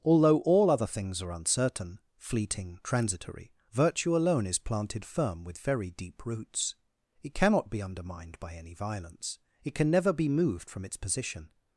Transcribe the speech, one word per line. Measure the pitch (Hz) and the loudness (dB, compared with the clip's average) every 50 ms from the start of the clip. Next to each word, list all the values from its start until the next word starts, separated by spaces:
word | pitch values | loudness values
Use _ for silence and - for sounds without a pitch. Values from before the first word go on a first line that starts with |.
| - | 6
Although | 156 165 160 156 156 156 151 | 6 6 8 8 6 6 4
all | - 160 180 202 214 180 | 6 4 6 6 6 6
other | 147 120 113 | 4 2 0
things | - - 107 98 95 92 87 | -4 -2 -6 -6 -4 -6 -6
are | 95 87 | -6 -6
uncertain, | 85 82 82 - - 127 127 127 _ - 90 87 92 - _ _ _ | -8 -4 -2 0 2 2 2 0 _ -4 -10 -10 -10 -16 _ _ _
fleeting, | _ - - - 117 104 - - - 92 87 85 - - | _ -8 -4 -2 -2 -2 -2 -4 -6 -6 -10 -12 -12 -6
transitory; | - - 123 117 110 - - - - - - - - _ _ _ _ | -2 0 0 0 0 -2 -6 -8 -14 -14 -14 -18 -20 _ _ _ _
virtue | - 120 147 165 - - - 170 170 | 0 2 2 2 2 0 0 2 2
alone | 165 165 180 175 127 104 | 2 4 4 2 2 0
is | 92 90 - | 0 -2 -4
planted | _ - 117 107 107 - - 110 - | _ -2 -2 -2 -2 -4 -6 -8 -8
firm | - - 170 156 110 85 82 87 | -6 -4 -2 -2 -2 -2 -6 -10
with | 87 85 - | -12 -14 -6
very | - 139 139 120 98 90 | -4 -2 -2 -2 -4 -8
deep | 87 - 90 87 - - - | -8 -10 -12 -12 -12 -12 -8
roots; | 117 117 110 - _ - - - - - _ _ _ _ _ _ _ _ _ | -6 -6 -6 -8 _ -6 -6 -6 -6 -8 _ _ _ _ _ _ _ _ _
it | - 143 _ | -14 -8 _
cannot | - 185 208 220 170 - - | 4 4 6 6 4 2 -2
be | 110 104 | -6 -6
undermined | 98 92 92 90 87 90 87 85 82 82 80 - | -6 -6 -8 -10 -10 -10 -12 -12 -14 -16 -14 -14
by | - 85 82 | -12 -12 -12
any | 82 82 82 82 | -14 -14 -16 -10
violence; | - 101 107 107 101 87 85 82 - - - - _ _ _ _ _ _ | -8 -6 -6 -6 -6 -8 -12 -14 -12 -12 -12 -12 _ _ _ _ _ _
it | 143 - | -8 0
can | - 156 151 | 0 2 4
never | 165 185 175 202 | 4 4 4 4
be | 170 143 160 143 | 2 2 0 2
moved | 139 156 175 147 95 85 - - | 2 2 2 2 0 -2 -8 -12
from | - 101 95 | -10 -10 -10
its | 95 - | -10 -10
position. | - - 98 - 131 123 - - 85 78 78 _ _ _ _ _ | -10 -6 -4 -4 -4 -4 -8 -10 -12 -14 -18 _ _ _ _ _